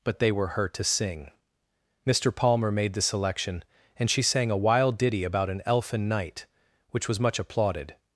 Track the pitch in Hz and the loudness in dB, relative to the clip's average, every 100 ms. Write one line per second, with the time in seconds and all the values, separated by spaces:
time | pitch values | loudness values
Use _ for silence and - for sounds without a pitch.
0 | - 104 113 101 95 - 98 - - - | -4 2 2 2 -2 -2 -4 -2 -2 -2
1 | 104 80 73 _ _ _ _ _ _ _ | -2 -6 -14 _ _ _ _ _ _ _
2 | - 123 131 - 123 120 110 104 104 98 | -2 2 0 2 2 4 2 0 0 0
3 | - 104 95 92 - 90 - _ _ - | -2 0 -2 -2 -4 -6 -10 _ _ -4
4 | 120 - 120 135 117 101 104 120 131 113 | 0 0 0 0 0 2 4 4 4 2
5 | 127 107 90 95 95 95 - 120 - 110 | 0 0 0 0 0 -2 0 0 0 -4
6 | 104 107 85 - - _ _ _ _ 117 | -2 -2 -4 -10 -20 _ _ _ _ -6
7 | - 107 120 - 95 - 104 82 71 - | -2 0 0 0 -4 0 0 0 -10 -16
8 | _ | _